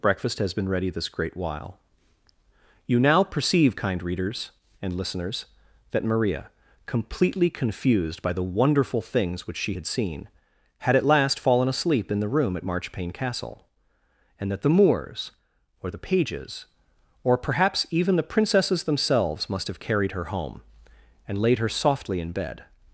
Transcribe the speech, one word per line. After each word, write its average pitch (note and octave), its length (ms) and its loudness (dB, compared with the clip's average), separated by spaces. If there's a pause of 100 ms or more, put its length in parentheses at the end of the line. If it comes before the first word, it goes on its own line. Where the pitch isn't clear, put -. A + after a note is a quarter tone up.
breakfast G#2+ 380 0
has G2 140 0
been G2 160 -2
ready F#2 200 0
this E2 200 -6
great - 280 -6
while." D#2+ 420 -8 (1080)
You A#2+ 120 4
now D3+ 240 6
perceive, D3+ 520 2
kind F#2 280 -2
readers F2+ 480 -4 (300)
and F2+ 160 -2
listeners, F#2 480 -6 (460)
that A#2+ 120 0
Maria, A2 460 0 (380)
completely F3 640 0
confused G#2 720 0
by F2+ 120 0
the F#2 100 0
wonderful A#2+ 580 2
things F2+ 460 -2
which - 80 -8
she - 200 -4
had F2 120 -6
seen, E2+ 420 -4 (520)
had B2+ 160 2
at B2 100 2
last C#3 340 4
fallen B2+ 280 2
asleep C3 420 0
in G#2 80 0
the G#2 100 0
room A#2 280 0
at D#2+ 80 -4
Marchpane F2+ 480 -4
Castle, - 560 -8 (720)
and G2 100 -2
that G2 120 -4
the C#3+ 80 2
Moors, D3 640 2 (520)
or F2+ 80 -4
the - 60 -12
pages, B2 680 -4 (560)
or B2 160 4
perhaps F3+ 520 -2
even F3 260 2
the D#3+ 80 2
princesses G3 600 0
themselves A#2 680 0
must G2 180 -4
have F#2+ 100 -8
carried G2+ 340 0
her F2 140 -6
home, D#2+ 360 -6 (680)
and G2+ 100 -4
laid A#2 200 4
her A2 120 -2
softly B2+ 500 0
in E2+ 120 -6
bed. E2+ 320 -6 (300)